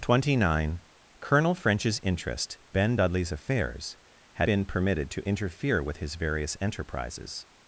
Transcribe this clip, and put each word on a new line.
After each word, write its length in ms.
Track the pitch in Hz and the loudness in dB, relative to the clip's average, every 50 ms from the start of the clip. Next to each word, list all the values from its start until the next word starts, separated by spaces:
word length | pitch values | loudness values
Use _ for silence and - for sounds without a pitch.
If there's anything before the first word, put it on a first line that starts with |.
Twenty 340 | - - 120 131 131 143 139 | 4 4 4 4 4 2 4
nine 440 | 123 104 85 78 78 80 78 82 85 - - - - - - - - | 4 4 4 4 2 2 0 -2 -4 -8 -16 -20 -20 -20 -20 -20 -16
Colonel 340 | - - 143 143 160 170 180 | 0 2 4 4 4 2 0
French's 460 | - - 113 101 104 - 117 110 - | 2 2 2 2 2 2 0 -2 0
interest 560 | - 98 90 82 - - 58 - - - - - - - | 0 0 0 0 -2 -6 -4 -4 -6 -10 -10 -18 -16 -2
Ben 260 | - 95 98 110 123 | 2 2 2 4 4
Dudley's 380 | 101 92 90 87 92 90 82 | 2 2 2 2 0 0 -2
affairs 680 | 82 73 - - 135 120 78 60 62 - - - - - - - - - - - - | -4 -8 -4 -2 0 0 0 -2 -4 -10 -12 -12 -14 -16 -20 -20 -20 -20 -20 -18 -2
had 140 | - 87 | 0 2
been 200 | 107 104 98 98 | 4 4 2 0
permitted 460 | - - 90 92 98 95 78 71 67 | 0 0 0 2 2 2 0 -2 -4
to 100 | - - | -6 -6
interfere 600 | - 95 101 98 107 90 - - - 143 120 85 | -2 -2 -2 -2 -2 -6 -6 -4 -2 0 0 0
with 180 | 71 73 78 - | 0 -2 -4 -6
his 180 | 80 76 78 | -6 -8 -6
various 400 | 80 82 78 78 76 76 76 - - | -4 -2 -2 -2 -2 -4 -4 -4 -4
enterprises. 840 | 98 98 - - 78 - - 67 60 62 - - - - - - - - - - - | -4 -4 -4 -4 -8 -8 -6 -8 -8 -8 -10 -12 -14 -12 -12 -14 -14 -16 -20 -20 -20